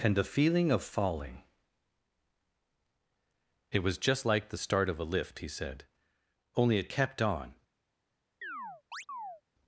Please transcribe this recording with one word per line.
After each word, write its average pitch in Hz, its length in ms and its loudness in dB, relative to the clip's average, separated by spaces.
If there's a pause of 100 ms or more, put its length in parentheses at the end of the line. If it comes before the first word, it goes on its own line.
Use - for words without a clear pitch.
And 104 140 4
the 98 60 4
feeling 165 480 4
of 104 100 4
falling! 76 600 -2 (2250)
It 98 120 2
was 92 160 0
just - 260 0
like 107 240 2
the - 80 -8
start 98 360 0
of 80 100 -4
a 85 40 -2
lift, 80 360 -2
he 80 80 -8
said, 67 380 -8 (720)
only 120 220 4
it 92 100 -2
kept - 320 -2
on. 78 380 -2 (2000)